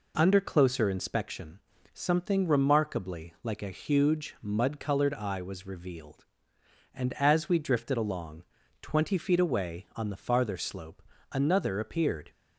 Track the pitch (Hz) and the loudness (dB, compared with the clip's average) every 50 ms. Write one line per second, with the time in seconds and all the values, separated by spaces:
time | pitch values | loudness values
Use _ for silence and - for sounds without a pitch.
0 | _ _ _ - 160 185 190 202 - - - 156 135 127 - - 113 101 95 95 | _ _ _ 2 4 6 4 4 2 4 4 4 6 6 4 2 0 0 0 -2
1 | - - - 113 101 - - - 82 78 85 101 _ _ _ _ _ - _ - | -6 -4 -4 -4 -4 -4 -10 -12 -12 -12 -14 -18 _ _ _ _ _ -20 _ -8
2 | - - 175 180 175 - 196 196 190 165 151 139 135 139 147 151 156 - - 117 | -2 0 0 0 2 0 0 0 2 4 4 4 6 4 4 4 2 0 -4 -6
3 | 92 92 90 82 82 85 _ _ - 110 104 - 104 98 92 - - - 147 139 | -4 -4 -6 -8 -8 -12 _ _ -6 -6 -6 -6 -6 -10 -8 -10 -4 0 2 2
4 | 143 147 156 156 147 - - - - 104 104 107 120 139 151 - - - 143 139 | 4 2 2 0 -4 -12 -16 -10 -6 -4 0 0 0 0 -2 -4 -4 -2 0 2
5 | 143 143 139 - 107 101 98 92 90 92 98 90 92 95 95 87 85 92 87 82 | 2 0 0 -2 -4 -4 -4 -4 -4 -6 -8 -8 -8 -10 -10 -8 -8 -8 -10 -10
6 | 76 76 - _ _ _ _ _ _ _ _ _ _ _ _ _ _ _ _ - | -12 -14 -20 _ _ _ _ _ _ _ _ _ _ _ _ _ _ _ _ -4
7 | 127 127 - - 139 147 151 160 160 - 180 165 143 - 131 117 - - 131 117 | -4 -4 0 2 4 4 4 4 4 2 0 0 4 2 0 0 2 -2 -2 0
8 | 110 104 95 90 85 78 78 80 - _ _ _ _ _ _ _ - - - 156 | 0 -2 -2 -4 -6 -8 -12 -14 -18 _ _ _ _ _ _ _ -10 -2 0 0
9 | 151 - 202 175 - - 180 170 180 165 131 104 92 87 82 90 - _ _ - | 0 0 -2 -2 2 0 2 2 2 2 0 -2 -2 -4 -6 -10 -12 _ _ -4
10 | 110 104 98 - - - 123 127 127 107 95 - - - - 92 82 80 - - | -4 -4 -4 -6 -2 0 2 2 2 0 -2 -6 -6 -8 -8 -10 -10 -12 -16 -20
11 | _ - - _ _ _ - 135 139 151 180 196 156 110 95 101 110 - - 165 | _ -20 -20 _ _ _ -2 0 2 2 2 2 0 0 -2 -2 -4 -4 -2 0
12 | 165 135 87 76 - - _ _ _ _ _ | 0 0 0 -4 -8 -16 _ _ _ _ _